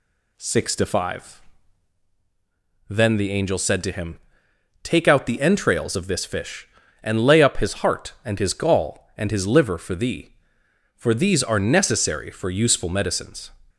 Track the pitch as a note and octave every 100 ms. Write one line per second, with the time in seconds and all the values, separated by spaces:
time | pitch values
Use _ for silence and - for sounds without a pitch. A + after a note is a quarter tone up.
0 | _ _ _ _ - A#2 - - G2 G2+
1 | F2+ F#2 - - - _ _ _ _ _
2 | _ _ _ _ _ _ _ _ _ G2+
3 | A2+ A2 G2 G2+ G2 F#2 - F#2+ F#2+ F#2
4 | E2+ E2+ _ _ _ _ _ _ - E3
5 | E3 C#3 - A#2 D3 G3+ - E2 D#2+ G2
6 | F2+ F2+ - F2+ - - - _ _ _
7 | A2 A2 B2 D#3 C#3 - G#2 - F#3+ -
8 | - - G#2+ G2+ F#2+ - D#3+ B2+ D2+ -
9 | _ - G#2 G#2+ F#2+ C#3 A#2+ E2+ - F2+
10 | B2 E2 - _ _ _ _ _ _ _
11 | A#2+ A2+ G3 E3 A#2 G#2+ G2 F3 - A2+
12 | - D2+ A#1 - F#2+ F#2 A#2 - F2 F#2+
13 | F#2 - - - - - -